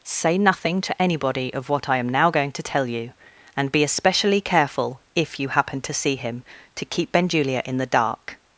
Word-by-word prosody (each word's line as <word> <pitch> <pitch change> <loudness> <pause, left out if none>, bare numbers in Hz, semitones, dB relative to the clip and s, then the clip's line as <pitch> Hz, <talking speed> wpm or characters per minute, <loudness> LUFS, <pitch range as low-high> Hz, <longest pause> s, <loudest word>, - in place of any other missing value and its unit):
"Say 165 +1 0
nothing 190 -2 +2
to 185 - -1
anybody 135 -7 0
of 135 -1 -7
what 145 -1 -1
I 130 - +3
am 125 -1 -2
now 160 +7 +4
going 140 -3 0
to - - -7
tell 140 -2 -1
you 120 +1 -7 0.4
and 140 -1 -1
be 150 -1 +5
especially 195 +6 +3
careful, 145 -8 0
if 160 -3 -1
you 135 -1 -3
happen 140 0 0
to 150 - -7
see 145 -1 0
him, 120 -1 -8 0.3
to - - -5
keep 170 - -4
Benjulia 160 -8 +2
in 130 0 -5
the 130 0 -2
dark. - - -1
140 Hz, 205 wpm, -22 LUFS, 130-170 Hz, 0.4 s, be